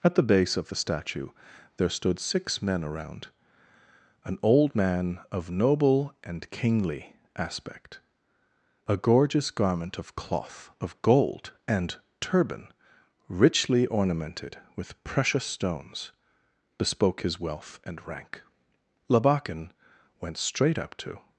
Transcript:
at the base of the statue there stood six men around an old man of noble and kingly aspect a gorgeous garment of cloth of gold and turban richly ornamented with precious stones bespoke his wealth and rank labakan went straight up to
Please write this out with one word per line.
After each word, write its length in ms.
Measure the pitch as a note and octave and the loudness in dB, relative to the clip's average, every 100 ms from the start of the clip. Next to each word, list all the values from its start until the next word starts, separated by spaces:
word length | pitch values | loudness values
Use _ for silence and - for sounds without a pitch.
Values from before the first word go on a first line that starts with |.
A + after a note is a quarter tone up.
at 120 | F3 | 4
the 80 | F3+ | 2
base 340 | A#2 G2 F2+ - | 4 4 4 0
of 120 | - | -6
the 60 | |
statue 520 | - - D#2 - D2+ C2+ _ - - - - | -6 -4 -4 -4 -8 -10 _ -20 -20 -20 -2
there 120 | F2 | -2
stood 300 | - F#2+ F2+ | 0 -2 -2
six 420 | - F#3 - - | -2 -4 -4 -4
men 220 | G2 F#2 | -2 -2
around 440 | D#2 D#2+ D2+ C#2+ - _ _ _ _ _ _ _ _ _ | -4 -8 -10 -14 -16 _ _ _ _ _ _ _ _ _
an 160 | - F#2+ | -8 0
old 340 | A2 C3+ D3 | 4 6 4
man 440 | A2 F#2+ F2+ F2+ F2 - | 2 2 2 -2 -4 -6
of 180 | G2 F2 | -8 -4
noble 640 | F2+ A#2+ D3+ C#3+ C3+ C#3+ _ | 0 2 4 4 4 0 _
and 280 | F2 E2+ - | -12 -12 -10
kingly 680 | - A#2+ A2+ F2+ D2 - _ _ - | -2 2 2 0 -4 -12 _ _ -8
aspect 640 | D#2+ - - - - - _ _ _ _ _ _ _ _ - | -8 -8 -14 -18 -20 -20 _ _ _ _ _ _ _ _ -2
a 120 | G2 | 0
gorgeous 520 | A2+ A#2+ D3 D3+ - | 6 6 6 0 -2
garment 480 | - G2 F2 E2+ - | 0 0 0 -4 -10
of 160 | F2+ | -10
cloth 560 | - - D#2+ - - - _ | -12 -4 -4 -4 -18 -20 _
of 200 | - - | -10 -2
gold 500 | - C3+ E2+ - - _ - | 4 6 4 -4 -16 _ -2
and 300 | G2+ F2 - _ _ | -2 -2 -8 _ _
turban 480 | - F#3 C3+ A1+ - _ _ _ _ _ _ | 0 0 0 -4 -14 _ _ _ _ _ _
richly 580 | F2+ A#2+ - - B2 B2 | 4 4 4 2 2 2
ornamented 720 | A2 F#2+ E2 D#2 - - - _ - | 2 0 0 -4 -10 -14 -16 _ -12
with 260 | F2+ - | -12 -14
precious 400 | - - C3+ C3+ | -4 -2 0 -2
stones 680 | - - F#2+ D#2 C#2+ - - _ _ _ _ _ _ _ | -4 -4 -4 -4 -10 -14 -16 _ _ _ _ _ _ _
bespoke 460 | G2 - G2+ - | -6 0 0 0
his 180 | F2+ E2+ | -6 -4
wealth 400 | E2 D2+ - - | -8 -8 -14 -16
and 220 | - E2 - | -14 -12 -12
rank 360 | D2 - - _ _ _ _ _ _ _ | -12 -14 -20 _ _ _ _ _ _ _
labakan 640 | A#2+ C3+ D3 - D#2+ E2 _ _ _ _ _ | 4 6 2 -2 -10 -12 _ _ _ _ _
went 180 | E2+ D#2 | -10 -6
straight 420 | - - D3+ D#3+ | -8 0 0 0
up 180 | - - | -6 -12
to 220 | - - _ | -12 -14 _